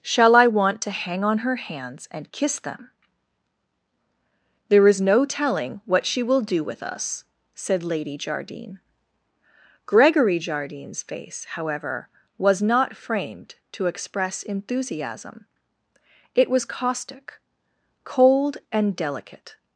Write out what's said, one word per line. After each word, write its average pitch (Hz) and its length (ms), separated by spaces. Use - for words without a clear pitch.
Shall 233 340
I 240 120
want 208 360
to 208 100
hang 185 320
on 214 160
her 247 180
hands 135 540
and 147 200
kiss - 280
them?" - 320
"There 202 180
is 196 140
no 202 240
telling 208 640
what - 200
she - 180
will 262 180
do 185 220
with 117 180
us," - 440
said 185 280
Lady 156 340
Jardine. - 600
Gregory 240 540
Jardine's 143 640
face, - 480
however, 151 580
was 190 240
not 233 340
framed 139 600
to 185 140
express 185 560
enthusiasm. 196 1000
It 254 140
was 254 160
caustic, - 720
cold 269 540
and 208 240
delicate. - 600